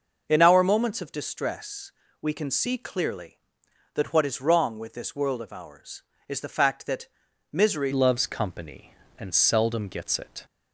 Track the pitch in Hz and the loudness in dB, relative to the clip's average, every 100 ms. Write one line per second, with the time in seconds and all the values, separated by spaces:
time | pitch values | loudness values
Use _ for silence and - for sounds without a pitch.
0 | _ _ _ 156 170 185 180 214 233 - | _ _ _ 6 8 8 6 2 0 -4
1 | 160 156 - - 131 95 - - - _ | -8 -8 -8 -6 -6 -6 -12 -14 -16 _
2 | _ _ 151 147 147 - 240 254 - 185 | _ _ -6 -4 -4 -2 -2 -4 -6 -2
3 | 147 98 85 _ _ _ _ _ _ - | -2 -4 -12 _ _ _ _ _ _ -4
4 | 147 160 147 120 139 170 131 110 110 - | 2 2 2 -2 2 4 2 -4 -10 -10
5 | 110 143 139 123 107 98 82 76 - - | -10 -2 -2 -2 -6 -12 -14 -16 -18 -18
6 | _ _ - 139 139 - 139 - - 135 | _ _ -10 -8 -6 0 0 0 -6 -6
7 | - _ _ _ _ 156 208 170 135 135 | -6 _ _ _ _ 2 2 2 0 4
8 | 127 123 - - 101 87 78 67 - _ | 4 4 -2 -2 -4 -4 -12 -14 -20 _
9 | _ - 98 - - 113 113 113 101 90 | _ -12 -4 0 2 2 2 0 -4 -6
10 | - - - - - _ _ | -4 -6 -6 -16 -20 _ _